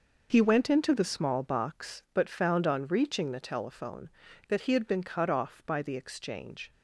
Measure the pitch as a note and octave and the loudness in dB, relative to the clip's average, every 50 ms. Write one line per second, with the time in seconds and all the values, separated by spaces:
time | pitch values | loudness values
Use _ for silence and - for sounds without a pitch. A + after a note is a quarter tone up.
0 | _ _ _ _ _ _ - A#3 G#3+ G#3+ G#3+ A#3+ - - C#4+ D4+ D4+ - C#4+ - | _ _ _ _ _ _ 6 6 8 8 6 4 6 4 2 2 4 2 2 2
1 | F3+ - - - D#3+ C#3 B2+ C3 C#3 - C#3 A#2 A2+ C#3+ - _ - - - - | 0 -2 -2 -2 0 0 0 -2 -2 -2 -2 -2 -2 -2 -6 _ -14 -14 -14 -16
2 | _ _ _ F#3+ F3 - - - F#3+ F3 E3+ F3 E3+ D#3+ C#3 C3+ C#3 C3+ F3 A3+ | _ _ _ 0 0 0 0 -2 0 2 2 2 2 2 0 0 -2 0 0 0
3 | C#4+ C#4+ - - E3 C#3 B2 C3 - - C#3+ A#2+ G#2 A#2+ - - - A#2+ - C2 | 0 0 0 -4 -4 -4 -4 -8 -8 -6 -6 -6 -6 -6 -10 -10 -10 -10 -10 -12
4 | - E3 _ - - - - - _ _ G#3 G3+ - - B3+ B3+ A3 - G3+ F#3 | -14 -16 _ -20 -20 -20 -20 -20 _ _ -4 -2 2 2 2 2 2 0 -2 -2
5 | F3+ - - F3 E3+ F3 D#3 B2+ A#2 - - - _ - D#3+ D3 D3 - C3+ B2+ | -2 -4 -2 -2 0 2 2 0 0 -4 -8 -14 _ -4 -4 -4 -2 -4 -6 -8
6 | - - - - - - A2+ E2+ - - - - - - _ _ | -8 -12 -14 -12 -10 -10 -10 -10 -10 -12 -12 -14 -14 -16 _ _